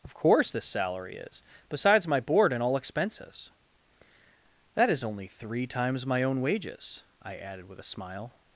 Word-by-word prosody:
"Of - - -18
course - - +5
this - - -4
salary 95 0 -3
is - - -13 0.3
besides 200 +6 +5
my 140 -3 +2
board 200 - +4
and 120 - -3
all 125 +3 +2
expenses." 220 - -5 1.2
"That 240 - +5
is 135 -6 +1
only 105 -4 -7
three 120 +5 -7
times 125 0 -2
my 130 -1 +1
own 130 0 0
wages," 190 +11 -4 0.2
I - - -11
added 95 -2 -13
with 95 -1 -18
a - - -14
smile. 100 +6 -9
125 Hz, 170 wpm, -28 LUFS, 100-140 Hz, 1.2 s, course